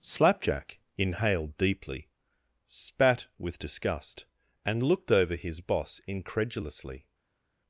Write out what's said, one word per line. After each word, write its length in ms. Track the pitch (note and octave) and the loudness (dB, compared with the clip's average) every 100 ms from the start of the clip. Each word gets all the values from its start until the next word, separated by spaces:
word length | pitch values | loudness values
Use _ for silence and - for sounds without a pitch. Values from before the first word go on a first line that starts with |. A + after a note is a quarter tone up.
Slapjack 760 | - - E3 G3 - C#2 - - _ - | -4 4 4 4 0 -2 -6 -20 _ -2
inhaled 600 | F#2+ E2+ A2 F#2 D#2 - | -2 2 2 2 -2 0
deeply, 520 | G2 G2 - C2+ - _ _ _ _ _ | 2 2 -6 -10 -10 _ _ _ _ _
spat 600 | _ - - - C3 A#2+ - _ | _ -10 -8 2 4 4 -6 _
with 220 | F2+ - | -8 -6
disgust, 680 | D2+ - G#2 D2+ - - - _ _ _ | -8 -4 -4 -4 -8 -16 -18 _ _ _
and 160 | - A2+ | -4 0
looked 300 | C3 F#3 - | 2 0 4
over 240 | G#2 F2 | 4 4
his 240 | E2+ F2+ D#2+ | 0 -4 -8
boss 400 | - F#2 C#2+ - - | -2 -2 -2 -10 -6
incredulously. 1000 | G2 - - A#2 - D2 - C#2 C2 _ _ _ _ _ _ | -6 -4 -4 -2 -4 -6 -8 -12 -14 _ _ _ _ _ _